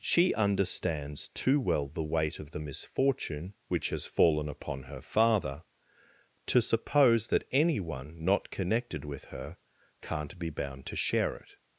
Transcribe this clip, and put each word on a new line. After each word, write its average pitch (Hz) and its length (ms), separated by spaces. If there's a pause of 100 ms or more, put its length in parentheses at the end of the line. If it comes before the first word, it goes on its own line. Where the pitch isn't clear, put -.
"She - 300
understands 90 960
too 139 300
well 85 260
the 78 180
weight 80 360
of 76 100
the 80 100
misfortune 82 920 (140)
which - 240
has 78 160
fallen 76 420
upon 69 340
her 67 160
father, 85 640 (840)
to - 120
suppose 117 680
that - 240
any 147 280
one 80 460
not 95 240
connected 92 560
with 71 200
her 69 320 (440)
can't 76 380
be 85 100
bound 69 360
to - 100
share 92 400
it." - 220 (200)